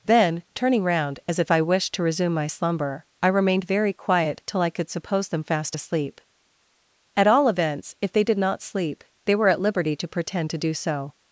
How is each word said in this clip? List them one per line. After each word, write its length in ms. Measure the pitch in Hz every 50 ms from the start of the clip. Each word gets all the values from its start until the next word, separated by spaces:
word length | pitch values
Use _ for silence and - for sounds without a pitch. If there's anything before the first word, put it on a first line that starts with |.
| _
Then, 380 | - 220 240 202 170 165 170 - _ _
turning 280 | - 247 262 254 220 185
round 360 | 180 175 165 147 143 139 - _
as 120 | - 165 170
if 120 | 165 -
I 100 | 170 160
wished 320 | 160 165 180 190 - - -
to 100 | - 170
resume 300 | 165 160 170 180 170 165
my 140 | 160 147
slumber, 600 | 151 - - 175 170 170 156 151 139 135 151 _ _ _ _
I 60 | - 185
remained 360 | 190 196 196 190 185 190 185
very 280 | - 190 208 214 202
quiet 500 | 190 - - - 185 175 165 156 - - _
till 160 | - - 190
I 80 | 175 170
could 200 | _ - 165 -
suppose 380 | - 170 - - 202 196 196 -
them 160 | - 160 156
fast 320 | - 165 156 156 - -
asleep; 480 | 151 - - 170 160 143 - - - _ _ _ _ _ _ _ _ _ _ _ _ _ _ _ _ _ _ _
at 120 | 202 196
all 220 | 208 226 277 294 254
events, 460 | 190 170 165 156 147 147 - - - _
if 100 | - 185
they 120 | - 220 214
did 140 | - 214
not 240 | 196 196 190 190 -
sleep, 420 | - - - 196 180 151 143 _ - _ _ _ _
they 100 | - 202
were 140 | 208 220 196
at 100 | 175 -
liberty 360 | 185 208 202 185 160 156 151
to 120 | - -
pretend 420 | 160 - 180 165 - - 185 160 151
to 60 | -
do 160 | 151 165 160 156
so. 400 | - - 175 151 143 139 139 _ _ _ _